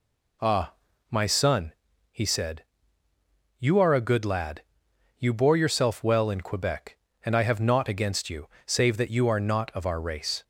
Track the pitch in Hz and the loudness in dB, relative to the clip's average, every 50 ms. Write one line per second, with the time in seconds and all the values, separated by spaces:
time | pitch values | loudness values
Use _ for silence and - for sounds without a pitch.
0 | _ _ _ _ _ _ _ _ 113 110 107 95 87 - _ _ _ _ _ _ | _ _ _ _ _ _ _ _ 0 2 2 2 0 -4 _ _ _ _ _ _
1 | _ _ 117 110 104 98 - - - 143 139 107 85 80 _ _ _ _ _ _ | _ _ -2 0 0 0 2 2 4 4 2 2 -2 -6 _ _ _ _ _ _
2 | _ _ _ - 113 - - - 87 80 82 - _ _ _ _ _ _ _ _ | _ _ _ -4 -2 -2 -2 -4 -4 -6 -8 -12 _ _ _ _ _ _ _ _
3 | _ _ _ _ _ _ _ _ _ _ _ _ 120 131 180 202 190 170 147 131 | _ _ _ _ _ _ _ _ _ _ _ _ 0 2 4 6 6 6 4 2
4 | 113 113 123 117 107 101 95 90 82 78 73 - _ _ _ _ _ _ _ _ | 4 2 0 2 2 -2 -2 -2 -2 -6 -8 -14 _ _ _ _ _ _ _ _
5 | _ _ _ _ 123 123 117 110 131 143 160 165 160 147 - - 139 120 107 - | _ _ _ _ -2 -2 0 2 4 4 4 4 2 0 0 0 0 0 0 -2
6 | - 113 113 113 110 107 101 92 87 - - 92 95 92 78 - _ - - _ | 0 2 2 2 2 0 -2 -4 -6 -6 -6 -4 -4 -4 -4 -6 _ -20 -20 _
7 | _ _ _ _ - 117 110 117 110 117 120 104 110 117 120 135 131 - 101 98 | _ _ _ _ -4 0 0 0 2 0 0 0 2 2 2 2 0 -2 -4 -4
8 | 107 101 95 - - - 85 76 71 _ _ - _ - - - 123 123 110 101 | -4 -4 -4 -6 -6 -8 -10 -10 -12 _ _ -20 _ -6 0 2 2 2 2 0
9 | 120 113 113 123 123 117 110 104 101 107 107 110 110 - - 95 87 92 82 82 | -4 -2 0 0 2 2 2 0 0 0 0 -2 -2 -4 -8 -6 -4 -4 -4 -2
10 | 80 82 78 76 - - - - - | -4 -6 -6 -6 -6 -8 -8 -8 -8